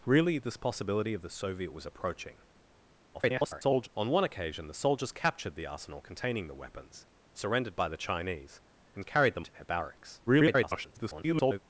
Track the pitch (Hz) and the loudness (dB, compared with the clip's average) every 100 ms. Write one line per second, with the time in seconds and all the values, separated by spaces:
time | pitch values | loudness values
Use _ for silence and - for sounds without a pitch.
0 | 120 143 170 151 120 - 127 - 101 104 | 6 6 6 0 -4 -4 -4 -2 0 0
1 | 107 104 85 - 98 92 87 78 76 - | 0 -4 -8 -6 -6 -4 -6 -8 -12 -6
2 | 92 82 - - - _ _ _ _ _ | -4 -4 -12 -14 -20 _ _ _ _ _
3 | _ - 120 127 - - 139 135 - - | _ -2 0 2 -2 0 2 2 0 -2
4 | 110 170 190 - 82 76 78 76 139 143 | 2 2 2 -2 -6 -6 -10 0 2 2
5 | 127 - 165 - 101 78 76 76 - 73 | -2 0 -2 0 -8 -6 -8 -8 -10 -12
6 | - - 123 113 80 67 65 - 65 - | -12 -6 -2 -2 -4 -10 -12 -14 -16 -20
7 | - _ _ - 101 120 117 92 85 80 | -20 _ _ -6 0 0 0 -2 -2 -2
8 | - 87 90 80 67 - - - - - | -2 -2 -2 -6 -10 -20 -20 -20 -16 -12
9 | 95 151 131 87 80 - 78 85 78 - | -2 4 4 2 -10 -14 -2 -2 -2 -10
10 | - - - 139 156 131 110 - - - | -20 -6 6 8 8 6 2 -2 -8 -6
11 | 110 - 160 165 135 - | -6 -4 0 2 2 2